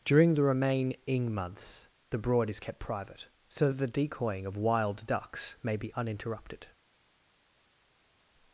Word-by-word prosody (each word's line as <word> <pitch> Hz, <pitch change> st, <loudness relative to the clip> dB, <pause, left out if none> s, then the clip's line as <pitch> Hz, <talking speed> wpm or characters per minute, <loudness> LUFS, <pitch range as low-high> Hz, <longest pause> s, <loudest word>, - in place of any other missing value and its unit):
During 160 Hz, +4 st, +8 dB
the 150 Hz, -, +4 dB
remain 135 Hz, -1 st, +3 dB
ing 125 Hz, -3 st, +1 dB
months 95 Hz, -2 st, -6 dB, 0.2 s
the -, -, -1 dB
Broad 120 Hz, 0 st, +3 dB
is 105 Hz, -, -5 dB
kept -, -, -9 dB
private, -, -, -7 dB, 0.2 s
so 150 Hz, -, +3 dB
that 135 Hz, 0 st, +1 dB
the 140 Hz, +3 st, +1 dB
decoying 110 Hz, -10 st, -3 dB
of 95 Hz, +1 st, -6 dB
wild 110 Hz, 0 st, +1 dB
ducks -, -, -3 dB
may 110 Hz, -1 st, -1 dB
be 110 Hz, +1 st, -8 dB
uninterrupted. 115 Hz, -2 st, -6 dB
120 Hz, 140 wpm, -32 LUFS, 110-135 Hz, 0.2 s, During